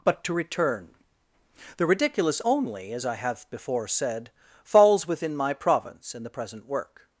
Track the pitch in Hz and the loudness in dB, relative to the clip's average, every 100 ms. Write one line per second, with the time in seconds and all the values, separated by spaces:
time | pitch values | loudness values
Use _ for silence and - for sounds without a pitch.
0 | - 165 - 170 165 - 156 110 85 _ | 0 -2 -4 -4 -4 -2 -2 -2 -10 _
1 | _ _ _ _ _ _ - - 170 196 | _ _ _ _ _ _ -20 -4 0 2
2 | 294 - 165 143 233 285 233 101 95 120 | 0 0 0 0 0 0 0 -6 -8 -6
3 | 131 110 123 117 - 120 - 123 107 - | -6 -4 -6 -6 -10 -12 -4 -4 -2 -4
4 | 131 113 120 _ _ - - 214 208 202 | -4 -6 -12 _ _ -20 4 8 8 6
5 | 160 165 160 147 139 143 175 139 120 - | 0 -4 -4 -2 -2 0 2 2 0 -16
6 | - 123 117 - 110 110 113 139 - _ | -16 -12 -12 -10 -10 -12 -6 -6 -6 _
7 | _ _ | _ _